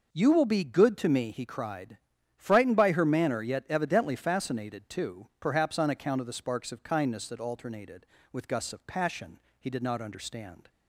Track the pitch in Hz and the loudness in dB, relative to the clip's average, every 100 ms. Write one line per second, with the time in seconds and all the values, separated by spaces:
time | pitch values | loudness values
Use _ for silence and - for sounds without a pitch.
0 | _ 156 240 330 254 208 147 156 240 208 | _ 2 4 6 4 0 0 6 6 6
1 | 180 135 113 - 123 - 113 95 95 - | 2 2 0 -8 -8 -8 -8 -10 -14 -20
2 | _ _ _ _ - 208 254 220 202 170 | _ _ _ _ 4 6 6 4 4 4
3 | 156 156 165 117 113 135 - 156 147 190 | 2 4 2 0 -4 -6 -2 -2 2 2
4 | 196 123 170 190 - 120 104 101 _ - | 2 -4 -2 -2 -2 -6 -6 -14 _ -6
5 | 139 90 107 _ 156 147 156 - 151 131 | -6 -8 -20 _ -2 0 0 0 0 0
6 | 147 131 120 - - 123 - 120 - 160 | -2 -4 -4 -8 -6 -6 -6 -14 -2 0
7 | 139 107 - 117 117 120 123 110 98 87 | 0 -2 -8 -8 -8 -8 -10 -12 -14 -18
8 | _ _ _ 127 - 117 - - - 185 | _ _ _ -10 -4 -4 -4 -12 -8 -2
9 | 175 - 82 - _ _ 131 127 123 120 | -2 -4 -14 -18 _ _ -8 -4 -4 -4
10 | 110 98 - 117 101 85 - _ | -6 -10 -12 -12 -14 -18 -20 _